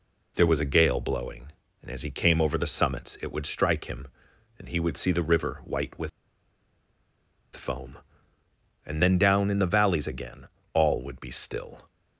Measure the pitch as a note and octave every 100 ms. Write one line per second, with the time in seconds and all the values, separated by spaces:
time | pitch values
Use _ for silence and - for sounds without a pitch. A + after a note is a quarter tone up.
0 | _ _ _ - E2+ D2+ C#2+ E2 D#2 B1
1 | B1 B1+ A#1+ A1+ B1+ _ _ _ - B1+
2 | C#2 C#2 F2 E2 D#2 D#2 D#2 - C#2+ B1+
3 | - - D2 D2 C#2 - F2+ E2 - A#1
4 | C2 _ _ _ _ _ - F2 E2 D2
5 | F#2 E2+ D#2 E2 C#2+ C2+ C2+ C#2+ C#2+ -
6 | D#2 _ _ _ _ _ _ _ _ _
7 | _ _ _ _ _ - - B1+ C2 C2+
8 | _ _ _ _ _ _ _ _ - D#2
9 | F#2 F2+ G2 G2 G2+ G2+ F2+ G#2 G#2 E2
10 | - B1+ A#1+ C2 C2+ _ _ D#2+ D#2 A#1
11 | C2 C2+ B1+ - - A1 - - - _
12 | _